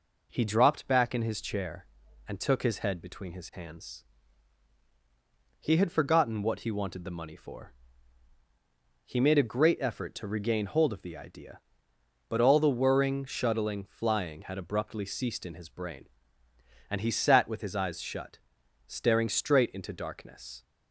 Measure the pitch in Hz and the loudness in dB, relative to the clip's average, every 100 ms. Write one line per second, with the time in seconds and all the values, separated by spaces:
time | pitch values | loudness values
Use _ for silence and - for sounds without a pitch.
0 | _ _ _ - 110 107 131 - - 131 | _ _ _ -2 2 6 6 4 2 2
1 | 123 120 113 107 - 104 90 82 - _ | 2 0 -2 -4 -4 -4 -4 -8 -16 _
2 | - - - 101 - 135 120 104 104 90 | -20 -20 -10 -4 0 2 0 0 -2 -2
3 | 90 - 92 90 85 - 85 82 - - | -8 -10 -10 -8 -12 -12 -12 -12 -14 -18
4 | _ _ _ _ _ _ _ _ _ _ | _ _ _ _ _ _ _ _ _ _
5 | _ _ _ _ _ _ - 160 190 - | _ _ _ _ _ _ 0 2 2 0
6 | 143 160 123 107 104 - 117 101 95 95 | 4 4 4 0 0 0 -2 -2 -2 -4
7 | 90 85 80 78 - 62 67 - - _ | -8 -6 -8 -10 -14 -14 -14 -20 -20 _
8 | - _ _ _ _ _ _ _ _ _ | -20 _ _ _ _ _ _ _ _ _
9 | _ 123 139 151 117 123 160 - 131 - | _ 2 4 4 2 2 2 2 -2 -4
10 | 87 - 104 107 107 110 104 156 151 110 | -8 -8 -6 -2 0 0 0 2 2 0
11 | 90 78 85 82 71 - _ _ _ _ | -8 -12 -12 -14 -16 -18 _ _ _ _
12 | _ _ _ 113 123 151 147 123 131 135 | _ _ _ 4 6 6 4 4 4 4
13 | 135 135 135 - 120 110 107 104 98 _ | 2 -2 -6 -2 0 2 0 -4 -8 _
14 | 113 107 87 78 95 95 85 104 104 107 | 0 0 -2 -8 -8 -8 -2 -2 -2 -6
15 | 101 - 123 - 90 80 82 - 90 69 | -6 -4 -4 -4 -10 -10 -14 -8 -8 -8
16 | - _ _ _ _ _ _ - - 101 | -16 _ _ _ _ _ _ -20 -8 -2
17 | 113 - - 131 - 107 98 98 95 85 | -2 0 4 4 4 -6 -4 -4 -4 -6
18 | - 95 69 - _ _ _ _ _ - | -8 -8 -10 -16 _ _ _ _ _ 0
19 | 120 113 113 - - 139 123 98 95 90 | 2 4 2 -2 4 4 4 -2 -8 -6
20 | 82 - - - - - _ _ _ | -8 -8 -16 -18 -18 -18 _ _ _